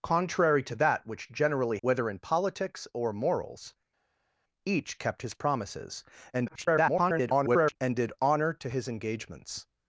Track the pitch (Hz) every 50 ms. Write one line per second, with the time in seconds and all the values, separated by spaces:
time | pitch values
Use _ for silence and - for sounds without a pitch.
0 | - - 165 175 185 175 - - 175 160 147 143 127 - 120 110 151 156 123 -
1 | - 110 110 - - _ 113 139 147 151 147 135 127 117 110 98 - 123 127 117
2 | 117 110 98 92 - - 160 170 190 196 - - 196 185 - - - - - 120
3 | 120 113 104 104 123 165 175 110 76 - 123 - - - _ _ _ _ _ _
4 | _ _ _ _ _ _ _ _ _ _ _ _ _ 190 202 151 - - - _
5 | - 120 104 - - 113 - _ - 147 143 120 101 - - - - - - -
6 | - - - - - - - 127 123 - - - - - 160 151 160 151 151 175
7 | 170 180 170 160 127 113 131 139 139 117 120 170 156 147 - _ 131 127 120 120
8 | 120 107 - _ 131 139 151 151 156 160 160 _ - 127 120 131 113 131 117 107
9 | 107 110 113 110 - - 87 65 - - - - - _ _ _ _